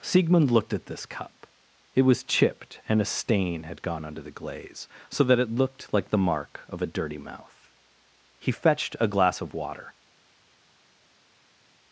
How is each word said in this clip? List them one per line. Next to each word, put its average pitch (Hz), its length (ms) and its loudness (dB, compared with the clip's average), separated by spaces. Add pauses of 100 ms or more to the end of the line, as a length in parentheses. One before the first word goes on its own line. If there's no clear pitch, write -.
Siegmund 170 480 4
looked 117 240 2
at 92 140 -6
this - 180 -10
cup. - 400 -14 (480)
It 135 80 4
was 131 220 4
chipped, - 680 -2
and 110 100 4
a 101 60 2
stain 90 580 -2
had 80 200 -12
gone 80 200 -6
under 78 180 -10
the 73 100 -14
glaze, 73 560 -12 (220)
so - 140 0
that 123 160 6
it 117 120 0
looked 131 420 -2
like 101 160 0
the 107 80 2
mark 85 500 -2
of 90 140 -8
a 90 60 -2
dirty 78 320 -6
mouth. - 520 -18 (680)
He - 120 -2
fetched - 500 0
a 113 80 2
glass 95 340 2
of 80 120 -10
water. 73 420 -10 (2000)